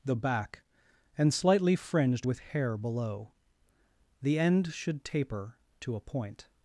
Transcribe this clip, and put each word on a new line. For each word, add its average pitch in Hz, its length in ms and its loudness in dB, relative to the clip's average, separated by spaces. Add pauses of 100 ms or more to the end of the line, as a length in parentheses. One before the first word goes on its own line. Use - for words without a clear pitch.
the 131 100 0
back, 113 460 -4 (560)
and 151 160 4
slightly 185 440 4
fringed 127 520 2
with 123 160 -2
hair 123 380 -2
below. 110 540 -6 (880)
The 147 180 2
end 175 340 4
should 156 300 -6
taper 113 540 -4 (240)
to 120 140 -4
a 101 40 -6
point. 110 480 -8 (160)